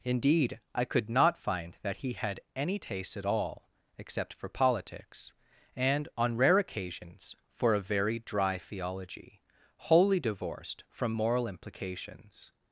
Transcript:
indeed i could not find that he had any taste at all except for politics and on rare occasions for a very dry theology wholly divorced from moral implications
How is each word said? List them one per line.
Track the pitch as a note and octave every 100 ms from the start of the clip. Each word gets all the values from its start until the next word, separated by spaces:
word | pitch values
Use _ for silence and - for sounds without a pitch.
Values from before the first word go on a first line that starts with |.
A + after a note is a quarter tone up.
indeed | B2 B2 C3+ E3 C3 G#2+ _
i | B2
could | B2+ B2+ A2
not | A#2+ D#3+ E3
find | - F2+ E2+ -
that | G2+ F#2+
he | C3
had | A2 G#2+ G2 _
any | - D#3 G3+
taste | - G2 F#2 G#2
at | G2
all | A2 F2 - _ _ _ -
except | G#2 - F#2+
for | - F#2+
politics | - C3 A2 - - - - - _ _ _ _ -
and | C3 C#3+ C#3+ -
on | A#2+ A2+
rare | C3+ F#3+
occasions | G3 G#2+ F#2 - F2 F2 - - _ _
for | A#2
a | G#2
very | G2 G2+ G#2 A2+
dry | - G#2 F#2+ F#2
theology | - G2 F2+ F#2+ F#2 - - - _ _ _ _
wholly | - E3 G3+ F#3+
divorced | A#2 G2+ F2 - - - _
from | - A#2
moral | A2 A2 B2 A#2
implications | F2+ G#2+ - F#2 F2+ - - G2+ - - _ _